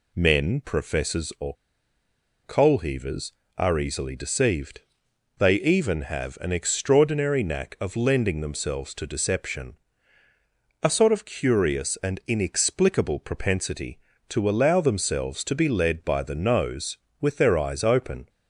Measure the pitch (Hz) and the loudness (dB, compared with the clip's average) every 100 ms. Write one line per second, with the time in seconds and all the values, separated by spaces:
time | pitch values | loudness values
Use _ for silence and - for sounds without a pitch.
0 | _ - 85 73 76 139 - 78 - 80 | _ 2 4 4 2 -2 -2 -4 0 -2
1 | 71 85 78 - 71 - _ _ _ _ | -2 -4 -6 -10 -10 -12 _ _ _ _
2 | _ _ _ _ - - 147 131 80 65 | _ _ _ _ -6 4 4 4 0 -4
3 | 65 - - _ _ - 92 80 71 - | -6 -6 -8 _ _ -2 0 2 -2 -4
4 | 67 65 - - 127 76 69 - _ _ | -6 -8 -6 0 2 0 -6 -16 _ _
5 | _ _ _ _ 95 98 151 190 131 78 | _ _ _ _ 4 4 2 2 2 -2
6 | 69 73 65 - 90 90 - - - 139 | -4 -6 -8 -8 -4 -4 -2 -4 4 4
7 | 151 147 143 139 92 71 67 - 98 117 | 6 2 -2 -2 -2 -4 -6 -8 -6 -2
8 | 123 135 104 78 76 76 80 69 69 - | 2 2 2 -2 -6 -6 -6 -6 -8 -10
9 | 73 71 - 95 - 73 64 - _ _ | -8 -4 -2 -4 -4 -10 -12 -18 _ _
10 | _ _ _ _ _ _ _ _ 170 - | _ _ _ _ _ _ _ _ -2 4
11 | 220 214 - - 131 110 82 69 67 - | 4 4 -2 -2 2 4 4 0 -4 -4
12 | 95 95 - 113 92 - - - 190 - | -4 -4 -2 -2 0 0 -2 2 2 2
13 | 85 73 - - - 92 - 90 65 - | -2 -4 -4 -4 0 -2 -2 -8 -10 -12
14 | _ _ _ - 104 107 143 180 147 98 | _ _ _ -2 0 2 2 4 2 0
15 | - 73 65 - - 139 160 104 82 82 | -2 -2 -4 -6 -6 -2 0 2 2 0
16 | - 71 67 73 101 117 65 65 - - | -2 -2 -2 -4 0 0 0 -6 -10 -12
17 | _ _ 147 - 135 85 69 71 110 127 | _ _ -4 2 2 4 0 -2 2 0
18 | - 64 60 _ | -2 -12 -14 _